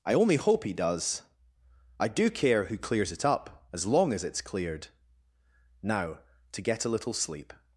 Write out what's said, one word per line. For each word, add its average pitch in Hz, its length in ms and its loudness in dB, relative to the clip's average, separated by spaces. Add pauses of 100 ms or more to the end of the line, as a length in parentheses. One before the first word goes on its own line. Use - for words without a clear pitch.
"I 95 80 2
only 185 220 6
hope - 280 2
he 101 100 -4
does! 85 500 -2 (760)
I 104 80 2
do 208 240 2
care 117 340 2
who 107 120 -6
clears 104 340 0
it 85 120 -8
up - 480 -2
as 87 140 -6
long 147 260 4
as 90 120 -4
it's - 160 -6
cleared. 85 480 -6 (960)
Now 95 380 -2 (320)
to - 100 -10
get 113 220 -2
a 120 40 -2
little 113 240 -2
sleep." 76 400 -8 (240)